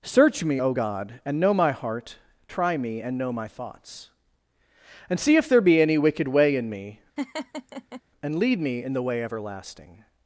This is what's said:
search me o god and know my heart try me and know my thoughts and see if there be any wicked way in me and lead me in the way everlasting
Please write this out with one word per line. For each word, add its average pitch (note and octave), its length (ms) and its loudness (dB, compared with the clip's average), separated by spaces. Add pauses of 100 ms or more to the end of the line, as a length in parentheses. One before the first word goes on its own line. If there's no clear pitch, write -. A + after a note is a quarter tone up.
search - 400 4
me C#3 200 -2
o C3 140 0
god G#2+ 540 -4
and D3 140 -4
know G3 160 2
my E3+ 160 2
heart A#2+ 460 -8 (320)
try F3 280 -2
me A2+ 240 -6
and B2+ 180 -6
know B2+ 120 -4
my A2+ 160 -6
thoughts - 640 -16 (960)
and F3+ 120 -4
see D4+ 160 4
if - 120 2
there B3 120 6
be E3+ 200 6
any D#3 180 4
wicked D3+ 280 2
way C#3+ 300 4
in A#2 120 -4
me G2+ 320 -12 (1200)
and D3+ 160 -4
lead A#3+ 200 2
me B2 240 -4
in C3 100 -6
the B2+ 100 -2
way B2 200 -2
everlasting G#2 800 -12 (220)